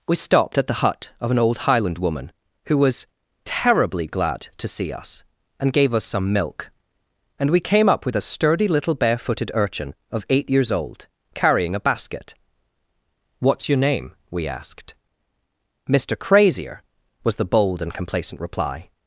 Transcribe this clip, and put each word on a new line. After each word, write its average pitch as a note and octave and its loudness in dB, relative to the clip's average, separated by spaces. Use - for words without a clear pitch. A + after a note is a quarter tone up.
We E3+ 2
stopped - 2
at C3+ 0
the - -2
hut - 0
of A#2+ -2
an B2 2
old A#2 2
Highland G2+ 0
woman, E2 -2
who D3+ 2
was C3+ 2
"terribly F#2+ 0
glad" E2 -4
to - -4
see F2 -4
us, - -8
and C3+ 0
gave C#3 2
us A2+ 0
some G2 0
milk; F2+ -2
and C#3+ 0
we F3 4
came G#3+ 4
up E3+ 2
with A#2+ -2
a G#2 0
sturdy E3 2
little D#3+ 0
barefooted A#2 -2
urchin G2+ -2
of A2 -6
eight C3+ 0
years C3 2
old, D2+ -4
carrying G2 2
a G#2 -6
basket. - -4
"What's - 0
your C#3 2
name?" B2+ -2
we E2+ -4
asked. - -10
"Mister C3 0
Crazier," C#3+ 2
was A#2 0
the G#2 0
bold F#2+ 2
and E2 -4
complacent - -4
reply. D#2+ -6